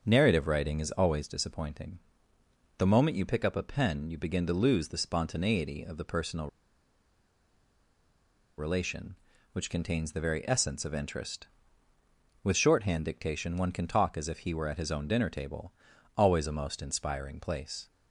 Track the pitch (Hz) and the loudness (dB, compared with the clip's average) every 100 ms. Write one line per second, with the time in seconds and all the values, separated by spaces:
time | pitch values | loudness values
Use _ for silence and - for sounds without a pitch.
0 | 104 120 147 82 78 76 73 78 76 - | 6 6 8 6 4 2 2 -2 -2 2
1 | 90 76 - - - - 76 78 82 90 | 2 2 -2 -6 -6 -6 -8 -8 -12 -12
2 | _ _ _ _ _ _ _ - 95 107 | _ _ _ _ _ _ _ 0 4 6
3 | 156 95 90 117 101 - - 143 120 71 | 4 0 -2 0 0 -2 -4 0 0 0
4 | 80 80 85 90 87 87 127 107 73 82 | -6 -6 -2 0 0 2 4 2 0 -6
5 | - 87 82 80 98 104 71 73 - 80 | -2 -2 0 -2 0 0 -2 -8 -10 -8
6 | 82 85 80 82 73 _ _ _ _ _ | -4 -4 -2 -6 -8 _ _ _ _ _
7 | _ _ _ _ _ _ _ _ _ _ | _ _ _ _ _ _ _ _ _ _
8 | _ _ _ _ _ - 76 90 90 - | _ _ _ _ _ -6 0 0 0 -6
9 | - 95 _ _ _ 92 - - 82 82 | -12 -16 _ _ _ -6 -2 -4 0 -2
10 | 78 80 80 80 - 123 - 69 76 73 | -2 -2 -2 -2 0 0 0 -4 -4 -4
11 | 71 - - - - _ _ _ _ _ | -4 -8 -8 -12 -14 _ _ _ _ _
12 | _ _ _ _ 101 92 147 151 101 80 | _ _ _ _ 0 4 6 4 4 0
13 | 78 - 82 76 87 87 90 - 87 110 | -2 -4 -4 -4 -4 -2 -2 -2 0 2
14 | 92 - 78 - 92 80 76 80 78 76 | 2 0 -6 -6 -4 -2 -2 -2 -2 -2
15 | 73 117 92 - 69 73 - _ - - | 0 0 0 -4 -8 -8 -12 _ -20 -20
16 | _ - 101 87 76 76 71 - 69 - | _ 4 6 6 2 -2 -4 -6 -6 -4
17 | 73 71 69 76 - 76 71 - - _ | -4 -4 -6 -10 -6 -6 -6 -12 -14 _
18 | _ | _